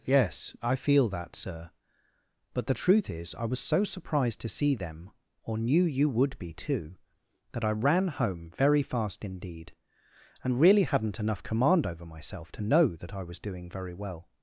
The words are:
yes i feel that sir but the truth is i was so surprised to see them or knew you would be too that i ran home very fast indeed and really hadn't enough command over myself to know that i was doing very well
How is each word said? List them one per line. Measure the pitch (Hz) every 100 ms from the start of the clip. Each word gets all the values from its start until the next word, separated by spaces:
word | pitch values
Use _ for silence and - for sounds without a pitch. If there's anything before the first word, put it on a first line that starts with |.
yes | - 135 101 - - -
i | 117
feel | 131 - 143 117
that | 95 87
sir | - - 82 85 _ _ _ _ _ _ _ _
but | - 117
the |
truth | 127 - 214 -
is | 82 87
i | -
was | 113 127
so | - 165
surprised | 208 - - 147 123 -
to | 110
see | - 147
them | 127 85 80 90 _ _ _
or | - 110
knew | 113 160
you | 180 131 147
would | 117 139 -
be | 85
too | - - 127 78 90 _ _ _ _ _
that | 120
i | 110
ran | 107 127 175 196
home | - 113 85 85
very | - 139 147
fast | 139 123 107 -
indeed | 101 92 90 82 82 - _ _ _ _ - _
and | 127 123
really | 170 208
hadn't | 160 135 110 101
enough | 107 104
command | - 113 131 180
over | 101 82
myself | 85 80 - 87 80
to | -
know | 107 147 135
that | 82 85
i | 98
was | 87 87
doing | 107 90 87
very | 95 92
well | 87 101 85 - _